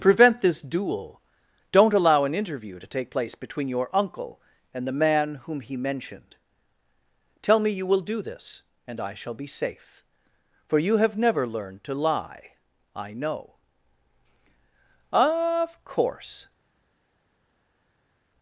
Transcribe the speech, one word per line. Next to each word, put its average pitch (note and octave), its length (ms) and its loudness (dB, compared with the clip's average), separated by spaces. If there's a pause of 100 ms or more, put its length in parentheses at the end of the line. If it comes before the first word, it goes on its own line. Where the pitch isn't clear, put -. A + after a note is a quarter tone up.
"Prevent A#3 400 6
this F3 220 2
duel; B2+ 580 -6 (500)
don't G3+ 220 6
allow E3 300 4
an C#3 100 -2
interview C3 460 -8
to - 100 -16
take B2+ 240 -6
place A#2+ 240 -4
between - 320 -6
your B2 260 -4
uncle F3+ 460 -4 (340)
and B2+ 140 -6
the C3 80 -4
man D3+ 480 2
whom D#3 160 -6
he B2 160 -10
mentioned. B2+ 640 -8 (1040)
Tell G#3+ 180 4
me G#3+ 100 0
you F#3+ 160 -4
will F#3+ 140 4
do G#3 220 -4
this, - 400 -10 (260)
and A#2+ 100 -10
I G2+ 160 -6
shall - 200 -10
be C#3+ 120 -10
safe; - 600 -6 (600)
for D3+ 140 2
you G3 160 2
have G#3 220 2
never G3+ 280 2
learned G2+ 380 -8
to C#3 100 -6
lie; C#3 580 -4 (440)
I G#2 160 -10
know." C3+ 440 -8 (1600)
"Of E4 720 0
course - 640 -4 (1900)